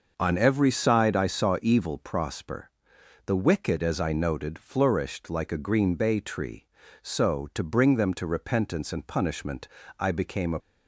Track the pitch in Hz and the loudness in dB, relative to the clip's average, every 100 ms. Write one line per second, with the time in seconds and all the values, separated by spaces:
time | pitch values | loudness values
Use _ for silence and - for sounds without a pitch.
0 | _ - 90 87 120 135 139 - - 117 | _ -2 0 4 4 4 2 2 2 4
1 | 110 98 95 - 104 92 113 120 85 71 | 4 2 0 0 0 0 2 2 2 -8
2 | - 90 73 - - - - _ _ _ | -4 -4 -4 -8 -12 -12 -12 _ _ _
3 | - _ - 95 107 196 - 82 82 78 | -20 _ -2 2 2 2 0 0 0 0
4 | 80 78 82 76 78 80 - 123 135 92 | 0 0 0 -2 -6 -10 -8 0 2 2
5 | 69 - - 82 80 80 71 110 98 85 | -2 -10 -6 -6 -4 -6 0 2 2 2
6 | 110 107 - - 65 55 _ _ - - | 0 0 -4 -8 -8 -10 _ _ -20 -20
7 | - - 110 71 71 - 82 117 135 127 | -10 0 0 0 -4 -6 0 4 4 4
8 | 98 92 85 82 - 120 104 80 76 80 | 2 0 -2 -4 -2 -2 -2 -4 -6 -8
9 | - 131 85 - 73 67 - - - - | -4 -2 -2 -2 -8 -8 -12 -20 -20 -4
10 | 95 87 90 104 87 80 _ _ | -2 -2 -4 -2 -2 -4 _ _